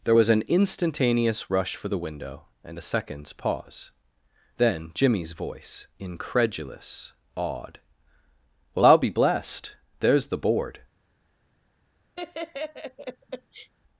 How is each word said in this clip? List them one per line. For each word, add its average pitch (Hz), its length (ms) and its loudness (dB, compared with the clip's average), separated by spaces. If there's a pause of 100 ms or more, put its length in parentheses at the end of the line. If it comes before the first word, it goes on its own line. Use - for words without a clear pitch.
There 113 120 4
was 113 160 8
an - 180 4
instantaneous 127 1040 0
rush 95 240 0
for - 140 -8
the 95 100 0
window, 73 440 -8 (200)
and 82 160 -12
a 82 40 -8
second's 73 500 -6
pause. - 580 -6 (680)
Then 85 380 0
Jimmy's 101 380 2
voice, - 640 -10
incredulous, 90 1160 -4 (200)
awed: 80 460 -6 (960)
"Well, 107 120 6
I'll 147 140 10
be 123 160 0
blessed! - 640 -2 (240)
There's 135 260 4
the 90 120 -4
board!" 98 420 -2 (3250)